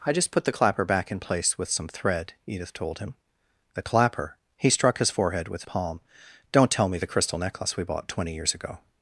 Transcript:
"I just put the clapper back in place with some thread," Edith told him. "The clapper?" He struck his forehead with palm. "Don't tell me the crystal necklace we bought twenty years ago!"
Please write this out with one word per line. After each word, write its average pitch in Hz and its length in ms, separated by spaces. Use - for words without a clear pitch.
"I 147 100
just 175 180
put - 140
the 131 60
clapper 101 340
back 95 260
in 101 80
place - 380
with 90 120
some - 180
thread," 87 460
Edith 92 260
told 80 260
him. 135 140
"The 104 80
clapper?" 117 540
He 139 120
struck - 280
his - 140
forehead 90 360
with 92 160
palm. 85 380
"Don't 135 200
tell 101 160
me 92 100
the 87 80
crystal - 320
necklace 92 380
we - 80
bought 80 240
twenty 82 260
years 80 200
ago!" - 260